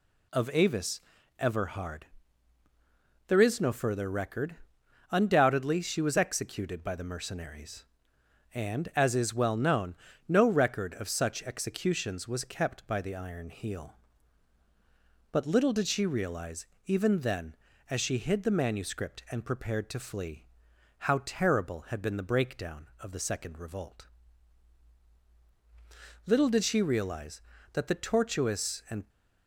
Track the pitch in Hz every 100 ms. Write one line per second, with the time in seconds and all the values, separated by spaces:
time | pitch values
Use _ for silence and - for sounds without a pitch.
0 | _ _ _ 127 120 147 190 110 87 -
1 | _ _ _ - 127 110 95 101 87 78
2 | - - _ _ _ _ _ _ _ _
3 | _ _ _ 185 226 226 151 113 117 101
4 | 98 98 95 - 156 170 - _ _ _
5 | _ 180 208 170 131 135 135 170 175 -
6 | 151 143 180 - 104 - 95 87 90 90
7 | 90 85 - 90 80 76 76 - _ _
8 | _ _ _ _ _ 123 104 117 165 -
9 | 135 123 117 113 117 110 151 135 90 -
10 | - - - 180 240 160 123 - 92 -
11 | 107 - 117 - - - - - 180 170
12 | 107 92 - 127 - - 165 - - 104
13 | 95 92 92 87 82 - 113 92 76 -
14 | _ _ _ _ _ _ _ _ _ _
15 | _ _ _ 156 143 208 277 214 190 -
16 | 196 123 92 85 85 82 - _ - 190
17 | 214 196 123 92 82 - _ _ - 127
18 | - 127 147 202 220 196 123 107 92 -
19 | 92 - - 120 113 127 113 110 107 127
20 | - 104 85 73 - - _ _ _ _
21 | - 139 135 - 185 123 90 85 - 110
22 | 104 101 87 123 127 - 87 76 78 -
23 | 98 92 - 104 90 80 85 95 80 -
24 | - - - - _ _ - _ - -
25 | _ _ _ - _ _ _ - - -
26 | - - - 247 285 226 - 220 180 117
27 | 95 82 76 - - - - - 139 175
28 | - 226 220 - 120 104 - - - 110
29 | - _ _ _